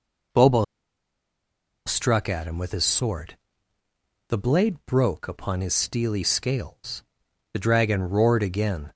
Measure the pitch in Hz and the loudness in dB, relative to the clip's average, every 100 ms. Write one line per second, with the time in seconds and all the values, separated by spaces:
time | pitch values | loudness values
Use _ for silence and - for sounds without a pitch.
0 | _ _ _ - 135 120 104 _ _ _ | _ _ _ 6 6 6 0 _ _ _
1 | _ _ _ _ _ _ _ _ - - | _ _ _ _ _ _ _ _ -10 -4
2 | - 113 - 85 82 82 90 95 - - | 0 0 0 -6 -6 -6 -6 -4 -2 -2
3 | 120 85 78 - _ _ _ _ _ _ | -2 -4 -10 -18 _ _ _ _ _ _
4 | _ _ _ 113 120 160 214 160 - 131 | _ _ _ -2 0 2 2 -2 -2 2
5 | 120 - - - - 92 92 - - 120 | 2 -2 -10 -8 -4 -4 -2 -4 -4 -4
6 | 117 104 90 - 123 131 78 _ - - | -2 -2 -2 -2 -2 -4 -6 _ -14 -14
7 | _ _ _ _ _ - 101 117 110 101 | _ _ _ _ _ -4 2 2 2 0
8 | 90 101 117 117 101 95 107 87 78 | 0 2 4 4 0 0 -2 -2 -6